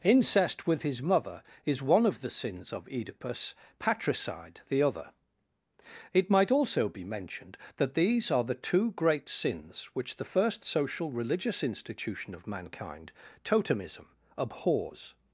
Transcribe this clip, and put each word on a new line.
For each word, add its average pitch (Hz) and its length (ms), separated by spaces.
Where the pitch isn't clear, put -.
Incest 202 600
with 160 160
his 131 200
mother 131 420
is 135 200
one 185 240
of 156 140
the 127 80
sins 92 440
of 95 140
Oedipus, - 640
patricide 87 880
the 135 140
other. 117 300
It 185 180
might 196 220
also 247 380
be 95 140
mentioned 95 540
that 135 180
these 220 380
are 127 120
the 120 120
two 214 360
great 165 380
sins 82 680
which 127 220
the - 100
first 208 380
social 147 480
religious 127 520
institution 104 720
of 90 140
mankind, 87 640
totemism, 123 640
abhors. 117 800